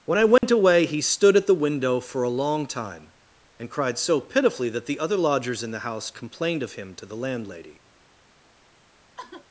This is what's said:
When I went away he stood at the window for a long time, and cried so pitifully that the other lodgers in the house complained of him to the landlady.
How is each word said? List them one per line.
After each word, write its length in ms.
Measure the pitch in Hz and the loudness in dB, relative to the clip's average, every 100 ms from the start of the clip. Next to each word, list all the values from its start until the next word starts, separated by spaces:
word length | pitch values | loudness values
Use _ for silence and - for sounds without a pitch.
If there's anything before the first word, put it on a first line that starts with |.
When 120 | - 185 | 0 2
I 80 | |
went 260 | 214 247 247 | 6 6 4
away 360 | 233 190 175 160 | 4 6 6 4
he 160 | 151 | -2
stood 340 | - - 202 196 | -4 4 6 6
at 100 | 196 | 4
the 140 | 180 | 2
window 400 | 147 147 127 127 | 2 0 0 0
for 220 | - 135 | -2 -4
a 80 | 123 | -2
long 360 | 123 143 151 139 | -2 -2 -2 -4
time, 460 | 127 107 82 80 _ _ _ _ _ | -8 -10 -12 -20 _ _ _ _ _
and 120 | 120 | -10
cried 280 | - 135 120 | -2 -2 -2
so 240 | - 151 | 0 0
pitifully 480 | - 262 262 - 120 | 2 2 2 0 -4
that 160 | 113 127 | -4 -6
the 120 | 143 | -6
other 200 | 160 202 | -2 0
lodgers 440 | 160 139 123 113 | 2 2 -2 -6
in 100 | 117 | -8
the 80 | 110 | -8
house 300 | 120 110 - | -8 -8 -10
complained 540 | - 120 - 165 165 | -12 -16 -6 -4 -4
of 100 | 120 | -6
him 220 | - 98 87 | -10 -14 -16
to 100 | 98 | -14
the 120 | 110 | -8
landlady. 640 | 131 123 104 85 78 - _ _ _ _ _ _ _ _ _ _ _ _ _ - - 359 _ | -6 -6 -8 -14 -18 -20 _ _ _ _ _ _ _ _ _ _ _ _ _ -20 -18 -20 _